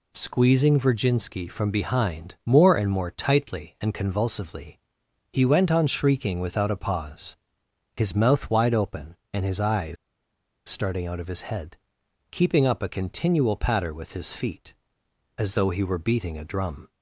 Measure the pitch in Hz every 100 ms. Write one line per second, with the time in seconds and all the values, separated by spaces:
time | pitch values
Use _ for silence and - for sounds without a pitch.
0 | _ - - - 127 131 147 147 131 117
1 | 127 123 - - 87 - 104 101 90 127
2 | 104 80 85 - - 135 185 156 101 95
3 | 90 - - 143 - 87 78 _ 107 -
4 | 98 98 117 - 87 82 82 - _ _
5 | _ _ _ - 127 156 185 165 156 -
6 | 139 135 104 87 90 107 104 101 - 87
7 | 76 76 - - _ _ _ _ _ -
8 | 107 92 113 143 - 110 120 117 101 -
9 | 76 85 _ 101 95 95 104 110 80 80
10 | _ _ _ _ _ _ - - 98 92
11 | 87 87 85 90 - 107 80 - _ _
12 | _ _ _ - 135 160 135 117 95 -
13 | 92 - 170 170 120 104 - 107 87 78
14 | 80 92 85 - 120 - - _ _ _
15 | _ _ _ - 104 110 95 90 92 90
16 | 95 120 90 78 80 98 92 71 65 _